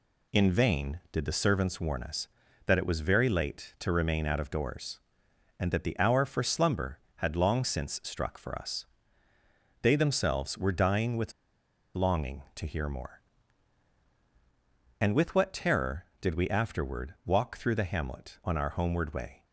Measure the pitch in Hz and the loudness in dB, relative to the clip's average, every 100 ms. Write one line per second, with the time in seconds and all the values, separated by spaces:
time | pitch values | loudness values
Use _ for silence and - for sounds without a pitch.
0 | _ _ _ 107 98 92 127 73 69 78 | _ _ _ 4 4 6 4 2 -2 -6
1 | _ 80 73 - 104 98 95 - 80 65 | _ -2 -2 2 2 4 2 0 -4 -4
2 | 62 - - _ _ _ - 92 90 82 | -6 -8 -10 _ _ _ 2 2 4 -2
3 | 78 101 127 92 73 - - _ - 85 | 2 4 4 2 0 -6 -18 _ -2 0
4 | 80 80 78 73 73 78 67 - - - | 2 0 0 -2 -2 -4 -4 -8 -12 -14
5 | _ _ _ _ _ _ 90 87 85 - | _ _ _ _ _ _ 0 0 -2 0
6 | 104 127 135 - 120 - 165 95 65 65 | 2 2 0 -2 -4 0 0 0 -4 -8
7 | _ _ 82 80 92 123 127 - 71 - | _ _ -2 2 2 2 0 -2 -4 -6
8 | - - 64 - - - - - - _ | -8 -6 -6 -6 -10 -8 -8 -10 -10 _
9 | _ _ _ _ _ _ _ _ 113 143 | _ _ _ _ _ _ _ _ 2 4
10 | 151 135 85 67 69 - 95 85 95 101 | 2 2 0 0 -4 -2 -2 2 2 2
11 | 117 117 110 - _ _ _ _ _ 92 | 0 -2 -4 -8 _ _ _ _ _ 0
12 | 92 85 67 69 - - 78 80 73 67 | 2 2 -2 -8 -14 -10 -6 -4 -4 -4
13 | 65 - _ _ _ _ _ _ _ _ | -8 -16 _ _ _ _ _ _ _ _
14 | _ _ _ _ _ _ _ _ _ _ | _ _ _ _ _ _ _ _ _ _
15 | 104 110 170 190 190 - 180 113 65 78 | 2 4 4 2 0 -2 0 0 0 -4
16 | - _ 92 82 90 101 113 - 69 62 | -10 _ -2 0 0 0 0 -4 -4 -6
17 | 64 - - 98 117 - 120 110 92 90 | -8 -10 0 0 0 -4 -2 0 0 -2
18 | 67 - - - - 80 71 - 87 85 | -4 -8 -16 -10 -4 -2 -2 0 0 0
19 | 76 71 55 - _ | -2 -4 -8 -14 _